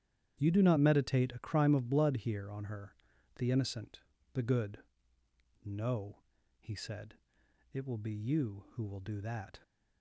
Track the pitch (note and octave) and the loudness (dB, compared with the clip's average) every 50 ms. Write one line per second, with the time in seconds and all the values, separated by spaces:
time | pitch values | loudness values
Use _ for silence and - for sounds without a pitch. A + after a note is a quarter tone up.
0 | _ _ _ _ _ _ _ _ C#3 E3 E3+ G3+ F#3+ F3+ E3 C#3+ C#3+ D3+ D3+ C#3+ | _ _ _ _ _ _ _ _ 0 2 4 6 6 6 6 8 6 6 6 4
1 | C3+ - - B2+ B2+ B2+ B2 B2 - - - D3+ D3 D3 D3 C#3 B2 A#2+ C3+ D3 | 2 2 2 2 2 0 -4 -12 -8 0 2 4 4 6 4 4 2 0 2 2
2 | D3+ D3+ C#3 A2+ - A#2 G#2+ G2+ G2+ G2+ G#2 G#2 G2+ G2 G#2+ G2+ G2+ G2 _ _ | 2 2 0 -2 -4 -4 -4 -4 -6 -8 -8 -8 -8 -8 -10 -10 -12 -16 _ _
3 | _ _ _ _ _ _ _ - B2 B2 B2+ C3 C3 - - A2+ - - - - | _ _ _ _ _ _ _ -4 -2 2 2 2 0 0 -4 -10 -12 -12 -18 -20
4 | _ _ _ _ _ _ _ C3+ A#2 A2+ B2+ B2 A2 G2+ G#2+ - - _ _ _ | _ _ _ _ _ _ _ -4 0 2 0 0 0 -4 -8 -16 -20 _ _ _
5 | _ _ _ _ _ _ _ _ _ _ _ _ _ G2+ G2+ G2+ A2 B2 B2+ A2 | _ _ _ _ _ _ _ _ _ _ _ _ _ -8 -6 -2 -2 -2 -2 -2
6 | G2 G2+ - _ _ _ _ _ _ _ _ _ _ - G#2+ - - - G#2+ G2+ | -4 -10 -14 _ _ _ _ _ _ _ _ _ _ -10 -10 -10 -8 -10 -10 -12
7 | G#2+ A2 - _ _ _ _ _ _ _ _ _ _ _ - C3+ C3+ C3+ A#2+ G#2+ | -12 -16 -18 _ _ _ _ _ _ _ _ _ _ _ -10 -8 -6 -4 -6 -4
8 | G#2 A2 G#2+ G#2 G#2+ A#2+ D3 D#3+ C#3 G#2+ G2 G2+ - - - - A2 G2+ G2 G2 | -4 -6 -6 -4 -2 0 0 0 0 -2 -4 -10 -14 -12 -8 -6 -6 -6 -6 -8
9 | F#2 A2 G#2+ G2+ G2 A2+ A#2 A2+ F#2+ - - - _ _ _ _ _ _ _ _ | -8 -8 -8 -6 -6 -6 -6 -6 -8 -10 -16 -20 _ _ _ _ _ _ _ _